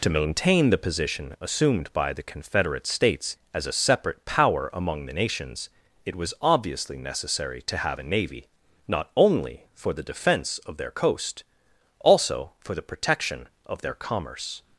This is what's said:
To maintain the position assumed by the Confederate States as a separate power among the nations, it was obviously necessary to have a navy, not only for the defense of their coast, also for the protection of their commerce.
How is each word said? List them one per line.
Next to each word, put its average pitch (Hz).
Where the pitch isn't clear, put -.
To 104
maintain 107
the 90
position 78
assumed 104
by 71
the 71
Confederate 76
States -
as 87
a 67
separate -
power 92
among 82
the 65
nations, 76
it 92
was 85
obviously 101
necessary 65
to -
have 71
a 71
navy, 76
not 85
only 120
for -
the 71
defense 92
of 78
their -
coast, -
also 139
for -
the 80
protection -
of 101
their -
commerce. -